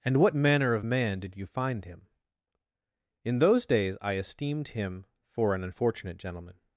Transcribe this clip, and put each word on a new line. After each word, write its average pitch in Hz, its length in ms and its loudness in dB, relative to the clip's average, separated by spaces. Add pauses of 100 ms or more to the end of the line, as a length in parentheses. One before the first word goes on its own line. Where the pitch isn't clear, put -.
"And 131 140 0
what 165 180 4
manner 143 400 4
of 107 100 -2
man 113 380 0
did 95 160 -10
you 98 100 -8
find 127 400 -4
him?" 87 220 -18 (1160)
"In 120 160 -2
those 214 260 4
days 98 340 2
I 101 160 -2
esteemed 147 540 -6
him 95 360 -6 (220)
for 107 260 0
an 92 100 -4
unfortunate 95 540 -4
gentleman." 87 420 -12 (160)